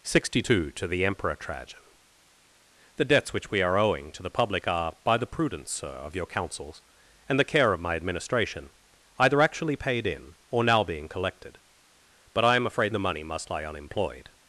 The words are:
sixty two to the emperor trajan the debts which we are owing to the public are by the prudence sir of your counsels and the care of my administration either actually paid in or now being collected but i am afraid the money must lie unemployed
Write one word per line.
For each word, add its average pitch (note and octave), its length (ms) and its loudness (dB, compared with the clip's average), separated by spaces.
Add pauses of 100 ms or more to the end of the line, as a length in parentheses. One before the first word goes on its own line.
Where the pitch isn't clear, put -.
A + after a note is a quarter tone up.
sixty - 440 2
two E2+ 260 2
to - 160 -6
the F2+ 160 0
emperor F#2+ 320 -2
trajan - 460 -12 (1120)
the D3+ 80 0
debts C3+ 300 4
which - 180 -4
we G2+ 100 2
are F2+ 160 4
owing D#2 360 2
to F2+ 100 -14
the F2 60 -6
public G2+ 360 0
are E2+ 380 0
by A#2 140 4
the A#2+ 80 0
prudence F2+ 460 -6
sir - 200 -8
of C#2 240 -12
your E2+ 100 -4
counsels - 560 -8 (460)
and C3+ 100 0
the C#3 60 2
care B2 300 4
of E2+ 80 -2
my E2+ 140 -2
administration F2 760 -4 (480)
either C#3 240 6
actually D#3 340 2
paid A#2+ 320 -2
in C2+ 280 -6 (140)
or A#2 140 2
now A2+ 220 6
being D#2 240 -8
collected - 500 -6 (720)
but A2+ 140 2
i A#2+ 100 6
am B2 100 2
afraid G#2+ 280 0
the G2 120 0
money D#2 180 -2
must D#2+ 260 -8
lie D#2 160 -4
unemployed D2+ 640 -6 (180)